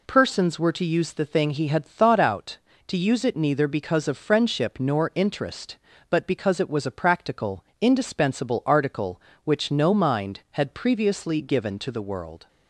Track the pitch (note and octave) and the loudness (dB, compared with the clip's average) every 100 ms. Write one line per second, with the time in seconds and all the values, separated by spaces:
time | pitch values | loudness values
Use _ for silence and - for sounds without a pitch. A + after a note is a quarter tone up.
0 | - C4 C4 - F3+ D#3 E3 D#3 F3 E3 | 4 4 4 2 0 2 -2 0 -2 0
1 | E3 - D3+ D#3+ D3+ C#3+ D#3 D#3+ - - | -2 -4 -2 0 0 0 -2 -2 -4 2
2 | A3+ A3 C#3 G2 - - _ _ - F3 | 4 6 4 0 -8 -18 _ _ -6 -2
3 | F#3+ A#3 C4 - D3+ C3+ D3 D3+ - D#3+ | 0 2 0 0 -2 0 0 -2 0 0
4 | D3+ C3+ - G#3+ A#3 - A2+ - C3 D3 | 0 -6 0 2 2 0 -4 -2 -2 0
5 | D#3+ - G3+ - F2+ - - - _ - | -2 0 -2 -2 -8 -10 -16 -20 _ -20
6 | _ A#3 A3+ F#3 G3+ F3+ F#3 D3+ C3+ - | _ -2 0 -2 0 0 0 -2 -4 0
7 | F3+ F3 - - G#2+ F#2+ _ _ A#3 C4 | 0 2 -2 -6 -6 -6 _ _ 2 2
8 | A#3+ - C#3+ - A#2+ A#2 - D3 C3+ - | 0 0 -2 0 -2 -2 2 2 2 -4
9 | F#2+ F#2 _ _ - D3 - C#3+ D#3 G#3 | -6 -8 _ _ -2 -2 0 2 2 4
10 | D#3+ A2+ G2 G2 _ - C3 - B3 A3+ | 2 0 -4 -10 _ -4 -4 -2 -2 0
11 | G#3 G3 - D#3 C#3 C3+ G#2 G2 - A#2 | 0 -2 -4 -4 0 -2 0 -6 -6 -8
12 | G2+ F#2+ E2 E2 - _ | -6 -6 -8 -14 -20 _